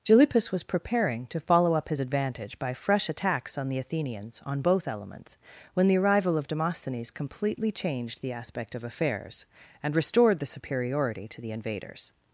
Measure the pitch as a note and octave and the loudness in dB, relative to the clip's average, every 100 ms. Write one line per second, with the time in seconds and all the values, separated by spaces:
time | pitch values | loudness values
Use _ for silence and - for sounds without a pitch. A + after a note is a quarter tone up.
0 | - A3 D4 A#3 - F#3 - F3+ - A#3 | 8 8 8 6 2 -4 -2 -4 0 0
1 | F3+ A2+ B2 E3 - F3 F3 D#3+ - D3 | 0 -2 -6 -8 4 4 6 2 0 -4
2 | C3 C#3 C3+ B2 G#2 - C3 B2+ - G3+ | 0 0 -2 -4 -10 -6 -6 -4 0 2
3 | - - G3 D3 - - C3+ C3 - D#3+ | 0 -2 -2 -2 -4 -4 -2 -4 -4 -4
4 | C#3+ G#2+ G#2+ - C#3 C#3 E3+ F#3+ D#3 G#2+ | -4 -6 -10 -10 -6 -2 2 2 0 -8
5 | G2+ G2 - - - - - - F#3+ F#3 | -10 -14 -18 -20 -20 -20 -6 2 4 6
6 | G3 G3+ F3+ D#3+ C#3+ D#3 D#3+ E3 - B2 | 4 4 4 0 -2 -2 -2 -4 -6 -6
7 | A#2 - C#3+ - G#3 - A3 - F3+ C3 | -8 -8 -8 -4 -4 0 -2 -2 -4 -4
8 | A#2 - C3 A#2+ A#2 - A2+ B2 A#2 - | -6 -8 -6 -6 -6 -8 -8 -8 -10 -2
9 | D#3 G#2 - - - _ - _ D3+ D#3 | -2 -2 -8 -12 -12 _ -20 _ 0 2
10 | - A#3 A#3+ F3+ C#3 C3+ - C3 B2 C#3+ | 4 6 4 4 -2 -6 -4 -4 -2 0
11 | C3 G#2+ G#2+ - A#2 A2 A2+ G#2 - - | -2 -2 -10 -10 -8 -6 -4 -6 -8 -12
12 | - _ _ | -14 _ _